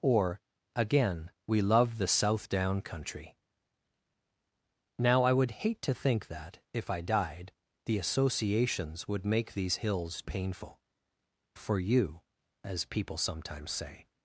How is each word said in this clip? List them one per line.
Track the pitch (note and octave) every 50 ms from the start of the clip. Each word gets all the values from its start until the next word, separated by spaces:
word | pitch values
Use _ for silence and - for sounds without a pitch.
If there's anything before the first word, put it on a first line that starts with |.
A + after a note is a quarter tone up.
Or, | - C#3 A#2+ A2 F#2+ F2+ F2 - _ _ _ _ _ _ _
again, | A#2+ A2+ G#2+ C#3 C#3+ B2+ G2 F2 E2 E2 F2 _ _ _
we | - A2 G#2+
love | G2 G2 A2 A#2 B2 A#2+ A#2 A2
the | G2+ -
South | - - - G#2 A2 G#2 - -
Down | - F#2+ F#2 F#2+ F#2+ G2
country. | - - - D#2+ D2+ - - F2+ E2+ - _ _ _ _ _ _ _ _ _ _ _ _ _ _ _ _ _ _ _ _ _ _ _ _ _ _ _ _ _ _ _ _ _ -
Now | A#2+ B2 B2 C3 B2+
I | B2+
would | B2+ C3 C3 A#2+
hate | - - - A3 A3+ _
to | - - B2
think | - - C#3 A#2+ A2 - -
that, | F#2 D#2 D#2 E2 - - _ _ -
if | A#2+ - -
I | F#2+ E2+
died, | E2+ F#2+ A2 G#2 F#2 E2 E2 E2+ F2+ F#2+ _ _ _ _ _ _ _
the | - A2 G2+
"associations" | F2 - - C3+ C3+ C3 - - A2+ G2+ G2+ A2 B2 A#2+ - - E2+ D2 D#2+ E2 - -
would | G2+ G2 F#2
make | G#2 G#2+ A2+ A2+ - -
these | G2+ F#2+ F2+ -
hills | - - G#2+ G2+ F2+ E2+ E2 - -
"painful" | - - - G2+ F#2 F#2+ F#2 - - G2+ - _ _ _ _ _ _ _ _ _ _ _ _ _ _ _ _
for | - - - G#2+ F#2+
you, | F2+ F#2+ A#2+ C3 G#2 D#2 D#2+ E2 _ _ _ _ _ _ _ _ -
as | G2+ F#2+ F2 -
people | _ - A2 G2 - D#2+
sometimes | D#2+ - - E2 D#2+ D2+ - D2+ D2 D2 C#2
say. | - - D#2 D2 C#2+ - - _ _ _